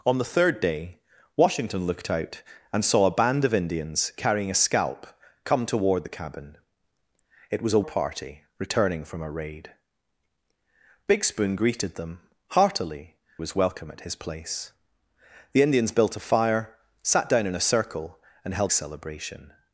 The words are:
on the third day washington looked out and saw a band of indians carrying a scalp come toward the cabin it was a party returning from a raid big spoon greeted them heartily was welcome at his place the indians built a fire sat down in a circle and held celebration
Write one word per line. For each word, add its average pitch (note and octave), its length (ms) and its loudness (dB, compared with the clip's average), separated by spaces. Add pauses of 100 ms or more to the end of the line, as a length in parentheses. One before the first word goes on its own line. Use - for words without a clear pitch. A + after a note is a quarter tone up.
on B2+ 140 4
the B2 160 -2
third F3 260 4
day E2+ 400 -4 (360)
washington A#2 500 2
looked F2 240 -4
out E2 320 -4 (320)
and G#2+ 100 0
saw G#2 220 4
a F#2 100 2
band C3 300 2
of A#2 80 2
indians E2 640 -2
carrying G#2 320 0
a F#2+ 100 -2
scalp F2 480 0 (360)
come B2+ 220 2
toward F#2+ 400 0
the - 120 -14
cabin D2 420 -12 (960)
it G#2+ 100 -2
was A2 120 2
a G#2 120 6
party C#2+ 600 -6 (180)
returning F#2 440 0
from E2 180 -10
a D#2 80 -8
raid D#2 420 -10 (1400)
big A2+ 160 4
spoon G2 320 0
greeted G#2 400 0
them E2+ 240 -10 (300)
heartily E2+ 680 0 (200)
was E2 200 -6
welcome F2+ 340 0
at - 120 -16
his E2+ 120 -10
place - 580 -10 (800)
the C3 100 6
indians C3 300 4
built A2 240 4
a - 40 -10
fire A2+ 560 0 (260)
sat - 260 0
down A#2 180 4
in F2+ 80 -2
a E2+ 120 -2
circle E2 520 -2 (260)
and F#2+ 80 -4
held G2 200 0
celebration D2+ 840 -8 (180)